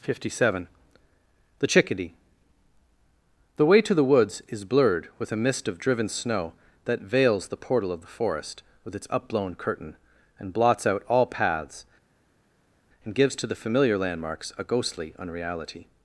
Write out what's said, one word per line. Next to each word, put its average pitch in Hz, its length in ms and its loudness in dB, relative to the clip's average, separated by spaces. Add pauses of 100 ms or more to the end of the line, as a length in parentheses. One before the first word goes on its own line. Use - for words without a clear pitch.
Fifty - 320 -6
seven 95 320 0 (920)
THE 139 80 0
CHICKADEE 95 500 0 (1400)
The 151 80 4
way 196 160 8
to 208 120 -2
the 156 120 4
woods 127 420 4
is 104 160 -10
blurred 98 460 2 (100)
with 117 140 -6
a 110 40 -2
mist 127 300 -2
of 92 100 -6
driven 113 300 0
snow 95 460 -4 (320)
that 120 160 -2
veils 107 480 2
the - 80 -8
portal 104 340 -2
of 85 80 -6
the - 160 -20
forest 87 480 -4 (220)
with 113 100 -10
its - 140 -12
upblown 104 460 -4
curtain, 80 420 -8 (420)
and 95 140 -12
blots 113 340 2
out 101 220 0
all 123 160 4
paths, 82 600 -4 (1200)
and 104 100 -10
gives 131 220 2
to 123 100 -6
the 104 80 -6
familiar 117 420 0
landmarks 82 600 -4
a 98 80 -6
ghostly 98 520 -4
unreality. 85 720 -10 (180)